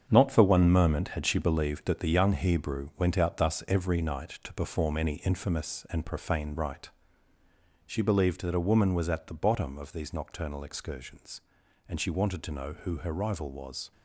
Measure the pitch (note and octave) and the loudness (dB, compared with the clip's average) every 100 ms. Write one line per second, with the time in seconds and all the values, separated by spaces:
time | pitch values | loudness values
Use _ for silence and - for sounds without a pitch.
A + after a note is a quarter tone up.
0 | _ A2+ C#3 - G2 F#2 F2 F2+ F2 D2+ | _ 6 6 6 6 8 8 8 6 2
1 | F2+ D#2 D2 F2 E2+ D#2+ D2+ D2 - E2 | -2 -4 -2 0 0 0 0 -2 -2 -2
2 | E2 E2+ F2 D2 F2 E2 D2 C#2 C#2+ - | 2 4 4 2 2 0 0 -6 -8 -2
3 | F2+ F2+ F2 - D#2+ - - F#2+ F2+ E2+ | 0 2 0 2 0 0 -2 -2 0 0
4 | E2 C#2 C#2+ - - - E2+ - D#2+ D2+ | 0 -4 -8 -14 -14 -8 -4 -2 -2 0
5 | D#2+ D2 F#2+ F2+ G2+ D#2+ - - - E2 | -2 -2 -2 -2 -2 -4 -4 -14 -6 -6
6 | - D#2 - D#2+ D2+ D2 D2+ C2 - _ | -4 -8 -4 -4 -4 -6 -6 -6 -18 _
7 | _ _ _ _ _ _ _ _ _ - | _ _ _ _ _ _ _ _ _ -4
8 | G#2 G2+ F#2 F2 F2+ F2 F2 A2 F#2+ F2+ | 2 4 2 0 -2 0 2 2 4 2
9 | E2 E2 - D#2 G2+ A#2 C#2 C#2+ C#2+ E2+ | 0 -4 -6 -2 0 0 -4 -6 -10 -10
10 | D2+ E2 - - D2 C#2+ C#2+ - - C2+ | -8 -8 -8 -8 -8 -8 -10 -12 -10 -10
11 | B1 C2 - - _ _ _ _ - E2 | -12 -18 -20 -20 _ _ _ _ -10 -6
12 | - E2+ G2+ F2 E2 C#2+ C#2 D#2 F#2 D#2 | -4 -2 -2 -4 -8 -8 -8 -8 -6 -4
13 | E2 D#2+ G#2+ F2 D2 C2+ C2+ C2 - _ | -4 -4 -4 -4 -8 -10 -12 -12 -14 _